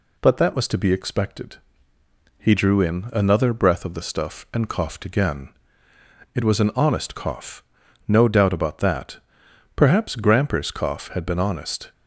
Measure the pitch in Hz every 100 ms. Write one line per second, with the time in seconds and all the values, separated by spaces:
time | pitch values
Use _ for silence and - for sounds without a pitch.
0 | _ _ 135 127 175 139 - 101 95 92
1 | - - 98 - - - _ _ _ _
2 | _ _ _ _ - 104 98 101 87 87
3 | 110 110 101 107 127 117 95 85 90 87
4 | - - 78 - - 113 113 - 78 -
5 | 92 101 95 71 65 _ _ _ _ _
6 | _ _ - - 110 104 104 - 151 90
7 | - - - 64 - - _ _ _ _
8 | - 107 120 104 98 85 80 - 98 69
9 | - - _ _ _ _ _ - 139 190
10 | 220 123 104 113 143 76 - - 73 71
11 | - 90 87 87 101 82 - - - _